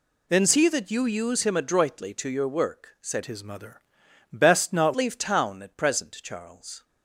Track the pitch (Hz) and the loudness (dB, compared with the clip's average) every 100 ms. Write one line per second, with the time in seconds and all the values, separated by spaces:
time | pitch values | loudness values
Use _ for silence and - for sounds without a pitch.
0 | _ _ _ 180 196 285 330 302 190 226 | _ _ _ 2 4 4 4 2 -4 -2
1 | 254 214 233 247 214 175 135 180 147 - | -2 -2 -2 0 0 -2 0 2 0 -2
2 | 98 101 135 135 135 143 113 - - _ | -12 -8 -6 -4 -2 0 -2 -4 -20 _
3 | - 113 101 107 101 101 104 - _ _ | -8 -6 -6 -12 -12 -14 -16 -20 _ _
4 | _ _ _ 113 151 170 - 175 156 190 | _ _ _ 4 6 6 2 2 2 2
5 | 254 - - 190 113 95 98 - 147 123 | -2 -4 -2 0 0 -6 -16 -2 0 0
6 | 78 - - 95 87 87 - - _ _ | -6 -18 -14 -14 -14 -20 -18 -18 _ _